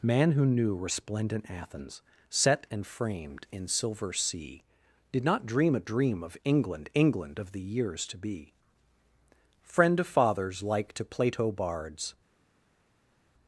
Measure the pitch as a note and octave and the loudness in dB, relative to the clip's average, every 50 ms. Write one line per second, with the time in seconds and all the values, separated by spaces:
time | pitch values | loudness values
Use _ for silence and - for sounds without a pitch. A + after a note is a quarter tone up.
0 | - A#2 A#2+ B2+ D3+ E3+ D3 C#3+ C#3 C3+ B2 A#2+ A#2 G#2+ G2 F2+ F#2 F2+ - - | 2 2 4 4 4 4 4 4 4 4 4 4 2 2 0 -2 -4 -4 -6 -6
1 | _ - G#2 G#2+ A2 G#2 A2 A2 - - F#2 F2 - - - D2+ C#2 - - - | _ -6 -4 -2 -2 -2 -4 -4 -6 -8 -10 -10 -10 -10 -12 -12 -12 -12 -16 -18
2 | _ _ _ _ _ _ - - - C#3 C#3+ - - _ A#2 G#2 F#2+ - - - | _ _ _ _ _ _ -2 2 4 4 4 4 0 _ -8 -8 -8 -8 -6 -4
3 | A#2+ A2 G#2 E2+ D#2 C#2+ C#2 - - _ - G2 F#2 F2+ - - - A2+ G#2+ G2+ | -4 -2 -2 -6 -8 -10 -12 -14 -16 _ -10 -10 -6 -4 -2 -2 -2 -4 -4 -4
4 | G#2+ F#2 E2+ - - - - E2+ D2+ C2 C2+ - _ _ _ _ _ _ _ _ | -6 -6 -4 -2 -2 -2 -4 -6 -10 -12 -14 -16 _ _ _ _ _ _ _ _
5 | _ _ - C3 A#2+ D#3 G3 - - A2 A2 C3+ D#3+ E3+ C3+ G#2+ - - G#2+ A#2+ | _ _ -4 0 2 2 0 0 -2 0 2 4 4 4 4 2 0 0 0 2
6 | C#3 C3 G#2+ F2 F2 E2 - - _ C#3+ C#3+ D3+ A2 F#2 E2+ D2+ D2 - _ D3 | 2 2 0 -2 -6 -10 -12 -4 _ 2 4 4 4 2 -4 -8 -8 -2 _ 4
7 | D#3 D#3 A2+ G2 D#2 C#2+ D2 - G2+ F#2 G2 G2 F#2 F#2+ G#2+ B2 A#2+ G2+ D#2+ D2+ | 4 4 4 0 -6 -6 -8 -8 -8 -8 -8 -8 -8 -4 -2 -2 -2 -2 -4 -6
8 | - - - F#2 G2 G#2+ G2+ D#2+ C#2+ - _ _ _ _ _ _ _ _ _ _ | -8 -10 -10 -10 -8 -8 -8 -8 -12 -18 _ _ _ _ _ _ _ _ _ _
9 | _ _ _ _ _ _ _ _ _ _ _ _ _ - - - E3+ E3+ F3 F3 | _ _ _ _ _ _ _ _ _ _ _ _ _ -2 4 6 6 6 6 2
10 | F3 - - D3 B2 A2 G2+ G2 F#2+ F#2 F#2 F#2 G2+ G#2 G#2+ G#2 G#2 - - - | 0 2 4 4 6 6 4 0 -2 -4 -6 -6 -2 0 0 0 -2 -4 -6 -8
11 | A2+ - - - B2 B2 - - A2+ A2+ G#2 G2 F#2+ F2 E2+ E2 D#2 D#2+ D#2 D2+ | -8 -8 -2 0 0 2 2 0 -2 -2 -2 -2 -4 -2 -2 -4 -6 -8 -10 -10
12 | - - - _ _ _ _ _ _ _ _ _ _ _ _ _ _ _ _ _ | -12 -12 -12 _ _ _ _ _ _ _ _ _ _ _ _ _ _ _ _ _
13 | _ _ _ _ _ _ _ _ _ | _ _ _ _ _ _ _ _ _